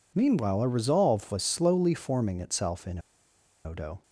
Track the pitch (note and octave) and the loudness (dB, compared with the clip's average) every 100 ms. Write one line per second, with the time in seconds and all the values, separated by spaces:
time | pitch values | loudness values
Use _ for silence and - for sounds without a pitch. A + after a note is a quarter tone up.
0 | _ F3+ C#4 G3 G#2 F#2+ B2 B2 A2+ E3+ | _ 0 2 2 2 2 0 0 2 4
1 | F3+ G#2+ - G2 - - E3+ F3+ F3 E3 | 4 2 -2 -4 -4 0 2 4 2 0
2 | - B2+ G#2+ F2+ E2+ - F#2 E2+ - F2 | -2 -2 -2 -4 -6 -4 -4 -4 -8 -10
3 | - _ _ _ _ _ E2+ E2 D#2 F2 | -12 _ _ _ _ _ -12 -10 -10 -12
4 | _ | _